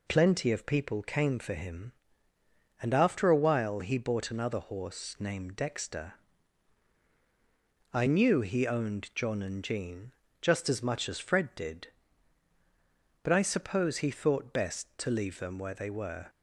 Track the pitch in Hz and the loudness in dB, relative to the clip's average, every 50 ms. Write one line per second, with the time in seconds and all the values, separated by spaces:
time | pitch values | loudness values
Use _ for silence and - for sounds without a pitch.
0 | _ - - 156 165 190 180 - - 120 110 101 - - 147 147 135 - 107 104 | _ 2 4 6 6 6 6 4 2 2 0 0 0 0 0 0 0 -2 -6 -6
1 | 101 - - 143 147 143 131 113 - - 98 80 87 90 82 85 98 123 _ _ | -6 -4 0 0 2 2 0 -2 -4 -6 -6 -6 -6 -8 -8 -10 -12 -12 _ _
2 | _ _ _ _ _ _ _ _ _ _ _ _ _ _ _ _ - 117 123 139 | _ _ _ _ _ _ _ _ _ _ _ _ _ _ _ _ -2 0 4 4
3 | 165 175 - - - 185 160 147 147 160 156 131 113 104 104 101 92 92 131 123 | 4 4 4 2 4 6 6 6 6 4 4 4 2 0 -2 -4 -2 -2 -2 -2
4 | 117 123 120 113 - - 113 113 117 120 120 101 - - 107 98 90 95 - - | 0 0 -2 0 -2 -4 -4 -2 -2 -2 -2 -4 -6 -6 -8 -6 -6 -8 -8 -10
5 | - - - - 101 101 101 95 92 90 98 - 139 151 - - - - - 80 | -12 -12 -8 -6 -6 -6 -4 -6 -8 -8 -4 -4 -4 -4 -4 -8 -8 -6 -6 -8
6 | 78 87 - _ _ _ _ _ _ _ _ _ _ _ _ _ _ _ _ _ | -8 -10 -14 _ _ _ _ _ _ _ _ _ _ _ _ _ _ _ _ _
7 | _ _ _ _ _ _ _ _ _ _ _ _ _ _ _ _ _ _ - 123 | _ _ _ _ _ _ _ _ _ _ _ _ _ _ _ _ _ _ 0 2
8 | 120 135 147 185 233 262 202 135 110 92 92 123 127 117 120 117 113 107 104 101 | 4 4 6 6 6 6 6 4 2 0 0 0 0 2 0 0 -2 -2 -4 -4
9 | - - _ - 123 113 107 104 98 95 95 98 92 - 117 104 92 87 87 90 | -6 -8 _ -4 -2 -2 -2 -2 -4 -4 -6 -6 -4 -4 -4 -4 -4 -8 -10 -12
10 | 107 127 _ _ _ _ _ _ - 170 170 - - - 131 104 117 123 117 - | -14 -18 _ _ _ _ _ _ 2 2 2 4 2 0 0 0 0 -2 -2 -2
11 | - - 92 - - - 180 190 175 123 _ - 82 80 80 87 - - _ _ | -4 -6 -6 -8 -2 0 0 0 0 -2 _ -6 -6 -6 -6 -10 -16 -20 _ _
12 | _ _ _ _ _ _ _ _ _ _ _ _ _ _ _ _ _ _ _ _ | _ _ _ _ _ _ _ _ _ _ _ _ _ _ _ _ _ _ _ _
13 | _ _ _ _ _ 147 170 190 196 - - 185 - - - 196 180 160 135 - | _ _ _ _ _ 2 4 4 4 2 -2 -4 -4 0 0 0 2 0 0 0
14 | - 143 - - - 156 139 135 - 127 _ 127 101 85 - - - _ _ - | -2 -2 -2 2 2 2 2 2 -2 -4 _ -2 -2 -2 -4 -10 -12 _ _ -6
15 | - 131 120 110 104 95 - - 92 90 92 95 95 95 95 - 101 104 101 107 | -2 -2 0 0 -2 -4 -4 -6 -8 -6 -6 -6 -6 -8 -6 -6 -6 -6 -4 -6
16 | 104 87 85 85 90 - _ _ | -6 -6 -6 -8 -12 -14 _ _